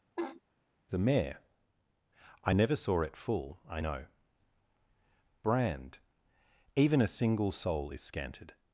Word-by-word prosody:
The 95 - -2
Mayor. 130 +8 +2 1.0
I 95 - +2
never 110 +10 +5
saw 90 -4 +2
it 80 - -5
full, 70 - -4
I 80 -1 -6
know. 75 -4 -4 1.4
Brand. 110 - 0 0.8
Even 150 0 +6
a 110 - +5
single 110 -3 +2
soul 75 -2 -3
is 70 - -6
scanted. - - -6
95 Hz, 110 wpm, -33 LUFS, 80-120 Hz, 1.4 s, Even